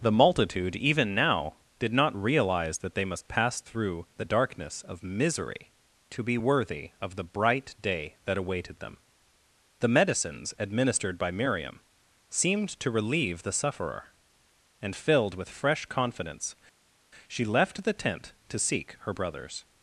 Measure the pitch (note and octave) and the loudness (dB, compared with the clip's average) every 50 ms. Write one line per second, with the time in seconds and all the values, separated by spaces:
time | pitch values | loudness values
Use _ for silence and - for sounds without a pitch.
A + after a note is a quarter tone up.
0 | A2+ A2+ G#2+ A2 C#3 F3+ F3+ - A2 F2 - F#2+ F2+ F#2 E2+ - - C#3+ D3+ D3+ | 4 4 8 8 8 8 8 4 2 2 2 -2 -2 -2 -2 0 0 2 4 4
1 | B2+ G2+ F#2+ A2 C#3 E3 A#2 E2 C#2+ D#2 - _ _ _ _ _ B2 G#2+ A2+ C3 | 2 2 2 2 4 4 2 2 0 -4 -8 _ _ _ _ _ -2 2 4 4
2 | D3 D3+ - G2+ G2 A#2 D3 D#3 A2 F#2 F#2 F2 E2 D#2+ D#2+ - - F#2 - G2 | 4 4 2 0 0 2 4 4 4 4 2 2 0 -2 -4 -4 -6 -4 -4 -2
3 | G2 F#2+ F2+ - - _ - A2+ A2+ A#2+ - - - - - A2+ G#2+ G2 F2 E2 | -2 -2 -4 -6 -8 _ 0 2 2 2 0 -4 -12 -8 -4 -2 -2 -2 -2 -6
4 | E2 _ _ - F#2 E2+ G#2+ A2+ C3 - - - D#2+ D2 - - - - F#2+ F2 | -8 _ _ -10 -4 2 2 2 2 2 -2 -10 -10 -10 -10 -12 -12 -12 -12 -10
5 | - F#2 F#2+ G#2 C#3 E3+ D#3 - E2+ A#1 - - - _ _ _ _ _ _ _ | -8 -6 -2 0 0 0 0 -2 -6 -8 -8 -12 -16 _ _ _ _ _ _ _
6 | _ _ - - A2 A#2+ A#2+ A#2+ A2+ B2+ C#3+ C#3 A2 - E2+ D2 D2 - _ _ | _ _ -8 -6 -2 -2 0 0 2 2 2 2 2 -2 -6 -8 -8 -14 _ _
7 | - F#2 F#2 F#2+ F2+ E2 - G#2 G#2+ A#2 B2 C3+ C3 - - - - G#2 F#2 E2 | -8 -8 -6 -8 -8 -6 -2 2 4 4 4 2 -2 -10 -18 -4 -2 -2 -2 -2
8 | D2 D2+ - _ _ - F#2+ G2 F#2+ F2+ F#2 F2+ E2+ - D#2+ _ - - - - | -4 -8 -12 _ _ -2 -2 0 0 -2 -2 -4 -4 -8 -12 _ -12 -14 -14 -16
9 | _ _ _ _ _ _ _ _ _ _ _ _ _ _ _ _ - A#2 A#2+ D3 | _ _ _ _ _ _ _ _ _ _ _ _ _ _ _ _ 2 6 6 6
10 | G3 F#3+ B2+ - - E2+ C#2+ - - - - - G#2 G2 G#2 A#2+ C3 C3 - - | 6 4 2 -2 -2 -4 -6 -8 -10 -12 -6 -6 -6 -2 0 2 2 2 2 0
11 | - F#2+ F2 F2 F#2+ F2 F2+ F#2+ B2+ C#3 G#2+ E2+ D2 C2 - - _ _ _ _ | -2 -2 -2 -2 -2 -2 -2 -2 -2 -2 -2 -2 -4 -8 -12 -16 _ _ _ _
12 | _ _ _ _ _ _ - - - G#3+ G3+ G#3 G#3 - - _ - C3+ A2+ A2+ | _ _ _ _ _ _ -4 0 0 0 0 0 -2 -6 -8 _ -4 0 0 2
13 | G#2+ A2 C#3 E3+ C3+ F#2 E2+ F2 - G2+ - - - C#3+ - - F#2 D2+ G#1 G1+ | 0 2 0 0 0 0 -2 -4 -4 -4 -2 0 -2 -2 -2 -2 -6 -4 -4 -8
14 | - - _ _ _ _ _ _ _ _ _ _ _ _ _ _ - G2 F#2+ - | -12 -16 _ _ _ _ _ _ _ _ _ _ _ _ _ _ -8 -6 -6 -2
15 | - - D#3 C#3 A2 G2+ F2+ F#2 F2+ - - - - C#3 D#3 - - - - C3+ | 2 4 4 4 4 2 -2 -6 -10 -10 -8 -2 0 0 0 0 -4 -4 -2 0
16 | B2+ A#2+ - - E2+ D#2+ C#2+ - - - - _ _ - _ _ _ _ _ _ | 0 0 -2 -6 -8 -8 -8 -8 -10 -10 -10 _ _ -20 _ _ _ _ _ _
17 | _ _ - - - _ - - A#2 G#2+ G#2 C3+ F3+ - - - F#3+ A3+ G3+ - | _ _ -20 -20 -18 _ -4 -2 -2 2 4 4 4 2 0 -4 -4 -4 -4 0
18 | - A#2 F2+ - - - - _ _ _ - A2 - - D3+ G2 C#2+ - - - | -2 -2 -2 -2 -8 -18 -20 _ _ _ -4 -2 -2 0 0 -2 -4 -6 -16 -10
19 | - G#2+ F#2 F2 F#2+ F2 D2 C#2 C2 C#2 - - - _ _ _ | -8 -8 -4 -4 -4 -4 -4 -8 -12 -12 -14 -16 -16 _ _ _